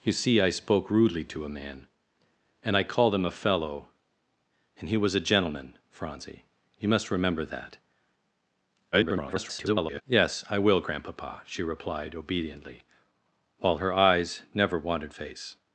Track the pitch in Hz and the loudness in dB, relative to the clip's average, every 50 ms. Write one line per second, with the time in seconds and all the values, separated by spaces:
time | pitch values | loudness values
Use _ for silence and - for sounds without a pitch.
0 | _ 117 - - - 131 120 107 95 92 85 - - - 107 98 90 - 104 110 | _ 0 -2 0 2 4 4 6 4 4 0 -2 0 2 2 2 2 2 4 4
1 | 113 110 85 82 80 - - 80 76 73 73 71 69 69 69 67 67 _ _ _ | 4 4 2 -2 -8 -6 -8 -8 -8 -8 -8 -8 -10 -10 -12 -14 -18 _ _ _
2 | _ _ _ _ _ _ _ _ _ _ _ _ - 113 98 98 95 - - - | _ _ _ _ _ _ _ _ _ _ _ _ -2 2 2 2 2 2 2 4
3 | 120 - 101 98 90 87 - - - 107 95 87 80 76 73 71 - _ _ _ | 4 4 4 2 0 -2 -4 -2 0 0 2 2 0 -4 -6 -10 -12 _ _ _
4 | _ _ _ _ _ _ _ _ _ _ _ _ _ _ _ - - - 110 107 | _ _ _ _ _ _ _ _ _ _ _ _ _ _ _ -12 -6 -2 0 2
5 | 101 98 90 98 82 - 107 101 92 78 73 71 65 65 - _ _ _ _ - | 2 2 2 0 2 4 4 4 4 2 -4 -6 -10 -14 -20 _ _ _ _ -10
6 | 82 78 71 71 - - - - _ _ _ _ _ _ _ _ - 104 113 107 | -8 -8 -8 -12 -14 -16 -18 -20 _ _ _ _ _ _ _ _ 0 0 0 0
7 | - - 107 90 90 92 87 78 78 67 69 64 - - - _ _ _ _ _ | 0 -2 -2 0 0 0 0 -2 -4 -6 -8 -10 -10 -14 -20 _ _ _ _ _
8 | _ _ _ _ _ _ _ _ _ _ _ _ _ _ _ _ _ _ - 95 | _ _ _ _ _ _ _ _ _ _ _ _ _ _ _ _ _ _ 2 2
9 | - 85 98 92 71 69 - 85 - - - - - 98 107 95 82 80 - - | 2 2 0 -4 -4 -4 -6 -6 -6 -6 -10 -6 -2 0 0 0 0 -2 -6 -8
10 | _ - 123 107 87 78 - - - - 101 101 98 107 98 90 78 - 76 73 | _ 2 4 4 4 2 0 -8 -6 -4 -2 2 4 4 4 4 2 -2 -6 -6
11 | - - - - - 65 64 - - - - - 87 80 80 - - 92 80 76 | -8 -12 -12 -10 -12 -12 -12 -14 -14 -12 -8 -6 -6 -6 -6 -6 -8 -8 -6 -6
12 | 76 78 78 82 76 76 92 87 80 76 69 71 71 73 67 - _ _ _ _ | -8 -8 -10 -12 -6 -4 -4 -4 -2 -4 -10 -12 -16 -18 -20 -20 _ _ _ _
13 | _ _ _ _ _ _ _ _ _ _ _ _ - 92 85 80 95 95 90 95 | _ _ _ _ _ _ _ _ _ _ _ _ 0 0 2 2 0 0 4 6
14 | 98 95 90 87 85 82 - - - _ _ 104 101 90 90 80 73 85 85 78 | 6 6 6 4 0 -4 -8 -14 -16 _ _ 0 2 2 2 -4 -2 -2 -4 -4
15 | 73 73 - - 73 65 - - - - - _ _ _ | -4 -10 -12 -12 -12 -12 -12 -14 -16 -16 -18 _ _ _